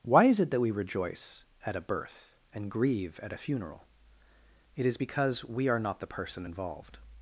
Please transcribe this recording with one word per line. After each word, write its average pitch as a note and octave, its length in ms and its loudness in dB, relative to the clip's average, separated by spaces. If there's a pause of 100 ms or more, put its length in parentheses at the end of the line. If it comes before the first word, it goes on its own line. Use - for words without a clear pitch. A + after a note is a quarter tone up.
Why C#3 220 8
is B3+ 140 6
it D#3+ 100 2
that B2 120 2
we A#2 100 2
rejoice G2 720 -4 (180)
at G#2 120 -4
a F2+ 60 -6
birth - 580 -6 (120)
and G#2 200 -8
grieve A2 500 0
at G#2 120 -10
a - 40 -10
funeral? G#2+ 480 -6 (880)
It C3 100 -2
is A#2+ 120 2
because C3+ 480 -2
we B2 240 -2
are A#2+ 120 4
not G#2 200 -2
the - 80 -8
person F2+ 380 -8
involved. F2 560 -8 (220)